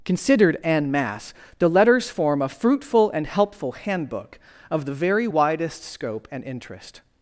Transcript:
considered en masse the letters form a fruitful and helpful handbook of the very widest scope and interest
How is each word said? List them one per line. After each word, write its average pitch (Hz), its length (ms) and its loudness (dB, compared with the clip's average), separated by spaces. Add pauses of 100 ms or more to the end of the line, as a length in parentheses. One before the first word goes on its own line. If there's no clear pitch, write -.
considered 190 600 2
en 156 260 0
masse 135 440 -4 (260)
the 175 100 4
letters 226 400 4
form 147 320 -2
a 135 80 -2
fruitful 233 640 2
and 156 160 -4
helpful 196 460 -2
handbook 151 680 -8 (320)
of 156 160 -4
the 139 80 -6
very 196 340 0
widest 160 560 0
scope - 480 -10
and 131 140 -12
interest 123 560 -14 (220)